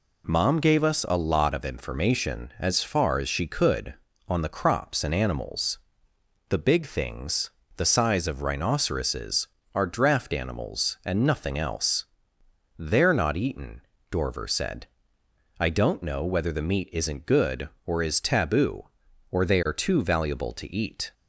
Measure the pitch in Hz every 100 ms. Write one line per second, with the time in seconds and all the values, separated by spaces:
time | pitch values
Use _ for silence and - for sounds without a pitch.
0 | _ _ - 82 101 160 156 156 156 151
1 | - 90 80 78 76 76 69 62 - 65
2 | 95 127 - 57 58 - 90 92 - 156
3 | 107 67 71 - 82 - 170 60 52 -
4 | _ _ - 90 78 - 170 110 - -
5 | 73 85 107 147 - - - - _ _
6 | _ _ _ _ _ 92 80 170 151 -
7 | 65 57 65 - - _ _ - 85 -
8 | 117 98 80 69 69 69 90 143 - 65
9 | 65 62 53 - - _ _ 98 95 98
10 | 139 135 - 73 64 58 55 53 - -
11 | - 95 135 - - 69 76 53 - -
12 | - _ _ _ _ _ _ - 80 113
13 | 180 143 76 78 127 - 64 58 _ _
14 | _ 87 69 60 53 - 53 53 - _
15 | _ _ _ _ _ _ 85 80 117 214
16 | 82 69 76 90 82 76 78 98 90 82
17 | 78 71 - 139 78 64 69 _ - 85
18 | 82 78 - 123 78 117 123 50 - _
19 | _ - _ 92 90 95 78 - - 180
20 | 90 82 78 67 62 60 - 101 113 -
21 | - _